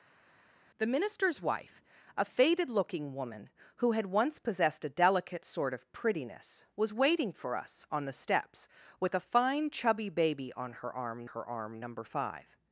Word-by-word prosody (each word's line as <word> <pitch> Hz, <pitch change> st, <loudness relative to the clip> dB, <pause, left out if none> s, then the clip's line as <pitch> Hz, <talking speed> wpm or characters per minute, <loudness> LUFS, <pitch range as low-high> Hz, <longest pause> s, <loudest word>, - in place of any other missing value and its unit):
The 220 Hz, -, +2 dB
minister's 375 Hz, -, +2 dB
wife, -, -, -3 dB, 0.3 s
a -, -, +3 dB
faded 340 Hz, +7 st, +5 dB
looking 180 Hz, -, -1 dB
woman 120 Hz, -6 st, -8 dB, 0.2 s
who 240 Hz, -1 st, +3 dB
had 220 Hz, -3 st, 0 dB
once 225 Hz, +11 st, +2 dB
possessed 170 Hz, -8 st, +1 dB
a 150 Hz, -, -2 dB
delicate 180 Hz, +2 st, +3 dB
sort 135 Hz, -, -2 dB
of 125 Hz, 0 st, -8 dB
prettiness, 160 Hz, -, -3 dB
was 215 Hz, +1 st, +1 dB
waiting 270 Hz, -, +4 dB
for 125 Hz, -5 st, -5 dB
us -, -, -5 dB
on 150 Hz, -2 st, -1 dB
the 135 Hz, -, -5 dB
steps -, -, 0 dB, 0.3 s
with 185 Hz, 0 st, 0 dB
a 185 Hz, -, +3 dB
fine 265 Hz, -, +3 dB
chubby 225 Hz, -7 st, +2 dB
baby 150 Hz, -8 st, +1 dB
on 125 Hz, -1 st, -7 dB
her 125 Hz, -, -7 dB
arm 120 Hz, -1 st, -6 dB
her 115 Hz, -1 st, -8 dB
arm 115 Hz, -1 st, -7 dB
number 120 Hz, -1 st, -9 dB
five. -, -, -5 dB
180 Hz, 165 wpm, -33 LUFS, -, 0.3 s, faded